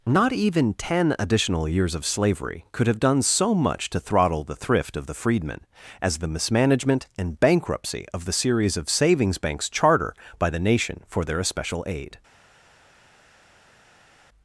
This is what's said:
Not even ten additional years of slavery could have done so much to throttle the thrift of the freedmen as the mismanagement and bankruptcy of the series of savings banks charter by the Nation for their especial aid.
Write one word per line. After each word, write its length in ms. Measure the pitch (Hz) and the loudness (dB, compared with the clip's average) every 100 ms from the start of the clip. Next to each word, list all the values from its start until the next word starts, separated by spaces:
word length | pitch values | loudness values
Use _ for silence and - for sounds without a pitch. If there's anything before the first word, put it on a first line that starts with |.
Not 280 | - 156 254 | 2 2 2
even 400 | 233 208 170 120 | 2 0 2 0
ten 420 | - - 170 165 - | -2 -2 0 2 0
additional 500 | 95 110 - 85 80 | 0 0 2 0 0
years 240 | 87 90 | 0 0
of 140 | 80 - | -2 -4
slavery 580 | - 104 95 64 64 - | 0 0 0 -6 -10 -12
could 160 | - 117 | -2 0
have 120 | 110 | 2
done 220 | 131 139 | 2 4
so 320 | 123 - 196 | 2 2 2
much 340 | 202 113 - - | 2 2 -2 -4
to 80 | 90 | -6
throttle 440 | - 101 90 80 | 0 2 4 0
the 120 | 73 | -6
thrift 420 | 73 - 113 - 78 | -10 0 0 0 -8
of 80 | |
the 80 | 69 | -10
freedmen 480 | 76 117 117 78 50 - _ - - | -4 0 0 -2 -10 -16 _ -20 -4
as 160 | 92 80 | -4 -2
the 100 | 82 | -4
mismanagement 800 | 80 - 113 135 135 135 135 - - | -4 0 2 4 4 2 0 -2 -6
and 200 | 90 76 | -6 2
bankruptcy 680 | 131 175 - 76 - - - | 2 4 0 -6 -6 -10 -8
of 140 | 92 | -8
the 80 | 87 | -4
series 440 | - 127 117 104 87 | -2 0 2 2 0
of 120 | 76 | -2
savings 480 | - 151 170 101 90 | 0 4 4 2 0
banks 320 | 80 71 - | -4 -4 -6
charter 460 | - 156 151 73 - - - | 2 4 4 0 -8 -20 -2
by 100 | 87 | -2
the 100 | 82 | 0
Nation 440 | 98 117 - - - | 2 2 0 -8 -6
for 160 | - | -4
their 160 | 78 78 | -2 -2
especial 440 | 95 - - 85 | -4 -6 -6 -6
aid. 320 | - 80 71 - _ _ _ _ _ _ _ _ _ _ _ _ _ _ _ _ _ _ _ _ _ _ | -6 -8 -10 -18 _ _ _ _ _ _ _ _ _ _ _ _ _ _ _ _ _ _ _ _ _ _